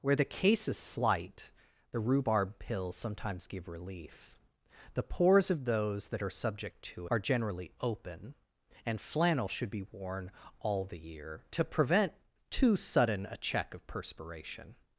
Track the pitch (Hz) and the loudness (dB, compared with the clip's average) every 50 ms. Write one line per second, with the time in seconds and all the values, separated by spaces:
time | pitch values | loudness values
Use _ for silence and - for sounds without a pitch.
0 | - 139 143 131 139 - - - - 190 226 220 - - 123 - - - - - | 2 2 2 2 2 -2 -2 2 4 4 4 4 4 2 4 2 4 2 2 2
1 | - 113 98 87 90 95 - - - - _ _ _ _ _ _ _ _ - 117 | 2 2 2 2 -2 -8 -14 -18 -20 -20 _ _ _ _ _ _ _ _ -6 -2
2 | 107 120 135 139 135 117 110 104 98 98 107 _ - - 113 98 92 90 - - | 0 2 2 2 2 2 2 2 2 0 -4 _ -6 -4 -4 -4 -2 -2 0 0
3 | - 110 104 - - 107 95 87 - - - 92 90 - 85 82 87 95 95 87 | 0 0 -2 -4 -4 -6 -4 -4 -4 -4 -4 -10 -8 -8 -10 -10 -10 -10 -10 -10
4 | 76 - - - - - - _ _ _ _ _ _ _ - - - - - - | -12 -14 -16 -20 -20 -20 -20 _ _ _ _ _ _ _ -20 -20 -20 -6 -6 -6
5 | - _ - - 175 180 190 196 185 - 180 147 127 120 113 107 107 107 101 101 | -4 _ 0 4 6 6 8 8 6 4 2 0 0 0 0 2 2 0 0 0
6 | - - - 101 101 95 - - - 113 104 - - 101 - _ - - - 90 | 0 -2 -2 -2 -4 -2 0 0 0 0 -2 -4 -10 -10 -10 _ -14 -12 -10 -10
7 | 87 87 120 113 - - 131 120 117 107 92 90 90 - _ _ - 120 110 - | -4 -2 -2 -2 2 0 0 0 0 -2 -4 -6 -8 -12 _ _ -4 -4 -4 -4
8 | - 92 85 80 95 120 143 _ _ _ _ _ _ _ - - _ 117 113 104 | -8 -12 -12 -10 -12 -16 -16 _ _ _ _ _ _ _ -20 -8 _ -4 -4 -4
9 | - - - 147 170 175 160 135 104 95 - - 123 101 113 104 98 - - 98 | -6 -4 0 2 2 2 2 2 0 -2 -2 -4 -4 -4 -4 -8 -8 -8 -10 -10
10 | 95 92 92 95 92 95 - - - - - _ - 107 104 98 95 95 95 82 | -8 -6 -6 -6 -8 -10 -14 -18 -20 -20 -18 _ -2 -2 0 0 -2 -4 -8 -12
11 | 78 82 80 76 73 78 78 - - _ - - 165 - - - 143 123 170 208 | -12 -12 -12 -10 -10 -12 -12 -12 -4 _ 0 0 0 0 2 0 2 4 4 2
12 | 202 170 - _ _ _ _ _ _ _ - - 269 240 214 - - - - 147 | 2 2 -4 _ _ _ _ _ _ _ 2 4 4 6 6 6 6 6 8 6
13 | 123 110 107 95 98 101 - - - - - 110 - - - 90 _ - - 101 | 6 4 0 -4 -4 -8 -8 -6 -6 -2 -2 -2 -4 -4 -10 -16 _ -10 -8 -6
14 | - - - - 80 82 85 80 78 - - - 80 85 123 _ _ _ _ | -6 -6 -8 -8 -12 -12 -12 -12 -12 -12 -14 -14 -14 -18 -20 _ _ _ _